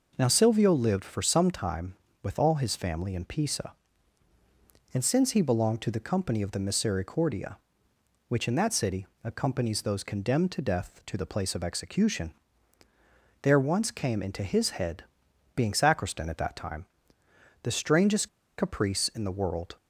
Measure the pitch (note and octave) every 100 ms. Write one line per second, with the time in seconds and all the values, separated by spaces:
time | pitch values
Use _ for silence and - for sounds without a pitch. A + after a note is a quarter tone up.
0 | _ - C3 - A3+ G#3+ G3+ D#3 A#2 G2
1 | - - - E3 F#3 F3+ F#2 E2 F2+ -
2 | _ _ G2+ - D3+ D#3 B2 - F#2 E2
3 | G2 F#2 F2+ - D3 - - _ _ _
4 | _ _ _ _ _ _ _ _ _ C3
5 | - B3+ B3+ A3 C#3+ A2+ A2 A2+ - A2
6 | - F3+ F3+ A2 G2+ G2+ G2 - A2+ F#2+
7 | F#2+ - E3 G2+ - - _ _ _ _
8 | _ _ _ A#2+ - B2+ A3 - G2+ F#2
9 | F#2+ _ A2+ - C#3 B2+ A#2 G#2 A2 G2+
10 | - G2+ G2 C#3 F3+ - B2+ F2+ - -
11 | - - - G#2+ F#2+ F2+ F2 - - -
12 | G#3+ - D#2+ - _ _ _ _ _ _
13 | _ _ _ _ C#3 C#3+ C3+ F#3 A3+ -
14 | C3 A2 F#2+ F#2 G2+ G#3+ A3+ - E2+ D#2
15 | - _ _ _ _ - A2+ - D3 D#3
16 | G2+ - D#2+ D#2+ D2+ - E2+ D#2 - _
17 | _ _ _ _ _ _ B2 - - D#3
18 | G3+ G#3 - _ _ - - - G2+ G2
19 | - A2+ G2 F#2+ F#2+ E2+ F2 -